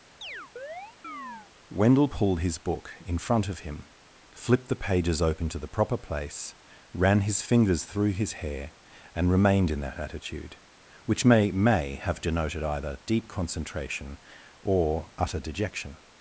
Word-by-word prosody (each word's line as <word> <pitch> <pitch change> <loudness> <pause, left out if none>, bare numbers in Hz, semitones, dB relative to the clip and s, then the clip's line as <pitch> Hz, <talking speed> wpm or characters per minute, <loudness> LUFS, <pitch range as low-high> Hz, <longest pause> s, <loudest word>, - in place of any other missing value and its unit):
Wendell 130 +9 +6
pulled 100 -9 0
his 85 -1 -1
book - - -5
in 85 - -3
front 105 +2 0
of 90 -4 -6
him, 75 -3 -12 0.4
flipped 125 +1 +1
the 130 - +1
pages 90 -6 0
open 80 0 0
to 85 +2 -7
the - - -9
proper - - 0
place, 75 0 -7 0.4
ran 95 +3 +4
his 105 0 +1
fingers 110 -10 +4
through 105 +1 0
his 100 +2 -2
hair, 70 -2 -8 0.4
and 90 +2 +1
remained 95 -1 +5
in 75 -2 -3
that 65 -2 -8
attitude, - - -9 0.5
which 110 - 0
may 110 -4 +7
may 95 -8 +2
have - - -4
denoted 80 -2 -2
either 75 -2 -4
deep 110 0 0
concentration 80 -5 -6 0.5
or 80 -5 0
utter - - -2
dejection. - - -6
90 Hz, 140 wpm, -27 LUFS, 80-105 Hz, 0.5 s, may